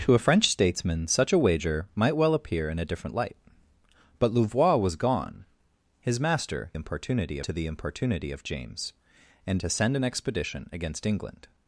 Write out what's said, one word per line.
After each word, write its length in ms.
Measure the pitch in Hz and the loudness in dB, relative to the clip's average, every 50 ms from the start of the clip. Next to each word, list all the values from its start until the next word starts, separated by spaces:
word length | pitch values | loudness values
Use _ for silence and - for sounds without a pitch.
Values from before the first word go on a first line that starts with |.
To 140 | - - 123 | 6 6 4
a 40 | 113 | 6
French 300 | - - 151 214 220 - | 6 6 4 6 4 2
statesman 580 | - - 104 90 87 - - 90 82 82 82 | 2 4 2 2 2 0 -2 -2 -2 -2 0
such 240 | - - - 135 - | 0 2 2 2 4
a 60 | 196 | 4
wager 500 | 175 139 98 85 78 82 82 78 78 80 - _ | 4 6 4 4 2 0 -2 -2 -2 -4 -6 _
might 220 | 104 110 139 156 | 0 2 2 4
well 180 | 156 156 160 160 | 2 2 2 2
appear 360 | 151 - - 87 82 78 76 | 0 -2 -2 -2 -2 -2 -2
in 80 | 80 82 | -2 -4
a 80 | 85 | -4
different 280 | - - - - - - | -4 -6 -6 -6 -6 -4
light. 220 | 113 123 - - _ _ _ _ _ _ _ _ _ _ _ _ _ _ _ _ _ | -4 -4 -4 -6 _ _ _ _ _ _ _ _ _ _ _ _ _ _ _ _ _
But 140 | 120 117 | 2 4
Louvois 460 | 110 120 113 104 - 123 156 185 165 123 | 4 4 2 2 4 4 4 4 4 4
was 180 | 98 92 82 | 2 0 0
gone. 480 | 78 - 123 131 95 69 50 50 50 95 _ _ _ _ _ _ _ _ _ _ _ | 0 0 0 2 0 -2 -6 -12 -16 -20 _ _ _ _ _ _ _ _ _ _ _
His 180 | _ 123 120 120 | _ -4 -2 0
master 540 | 143 165 165 - - - - 65 55 - | 0 0 0 -2 -2 -4 -6 -6 -6 -6
importunity 680 | - 78 78 - - 73 - - 127 120 87 - 76 69 69 | -8 -10 -6 -6 -8 -8 -4 -2 -2 -2 -2 -2 -4 -6 -6
to 100 | - 80 | -4 -4
the 120 | 82 82 | -4 -4
importunity 680 | 78 78 - - 78 - - 131 127 107 78 78 71 71 | -4 -6 -6 -8 -8 -6 -4 -2 -2 -2 -2 -4 -6 -8
of 100 | - _ | -8 _
James, 480 | - 80 67 62 55 - - - - _ _ _ _ _ - - _ _ _ _ | -8 -8 -8 -8 -12 -12 -12 -12 -12 _ _ _ _ _ -20 -20 _ _ _ _
and 120 | 92 95 92 | -2 -2 -2
to 80 | 90 87 | 0 -2
send 260 | - - 107 117 139 | 0 0 0 0 2
an 80 | 139 127 | 0 -2
expedition 640 | 123 - - _ - 107 87 - - - 69 67 - - | -2 -4 -4 _ -4 -2 -2 -4 -4 -8 -10 -12 -12 -8
against 320 | 85 85 80 80 - - | -6 -6 -6 -6 -4 -2
England. 420 | 107 104 95 - - - - - _ _ _ _ | -2 -2 -2 -4 -8 -12 -16 -20 _ _ _ _